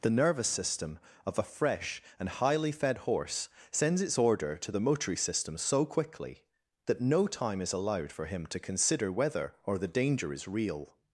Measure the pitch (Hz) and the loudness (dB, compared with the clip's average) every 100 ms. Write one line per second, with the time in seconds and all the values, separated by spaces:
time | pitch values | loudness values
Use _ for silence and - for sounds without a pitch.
0 | 113 113 160 151 110 - 90 - 80 78 | 4 4 4 2 0 0 -2 -2 -6 -8
1 | - - - - - - 147 95 - - | -16 -8 -2 -2 -2 0 0 0 -4 -8
2 | - - 92 - 131 156 156 147 135 117 | -14 -8 -6 0 2 4 0 0 0 0
3 | - 92 71 - - - - - 151 180 | 0 0 0 -6 -6 -14 -6 0 2 2
4 | 196 - 117 107 73 78 - 101 120 147 | 2 4 6 4 0 -4 -4 0 2 2
5 | - 85 - - - 80 - 139 147 - | 0 -2 0 -2 -4 -4 0 2 2 0
6 | 156 - 127 131 _ _ _ _ - 120 | -2 -8 -12 -12 _ _ _ _ -2 2
7 | 123 160 196 - 117 95 90 92 101 98 | 4 4 2 0 -2 -2 -2 -2 0 -2
8 | 73 - 78 92 78 90 - 95 - 151 | -4 -6 -6 -6 -4 -6 -4 -2 0 0
9 | 98 92 147 90 71 _ - 98 90 127 | 0 0 0 -2 -6 _ -4 -2 0 2
10 | 135 135 80 69 - 104 104 73 71 _ | 2 0 -2 -6 -4 -2 -2 -4 -10 _
11 | _ | _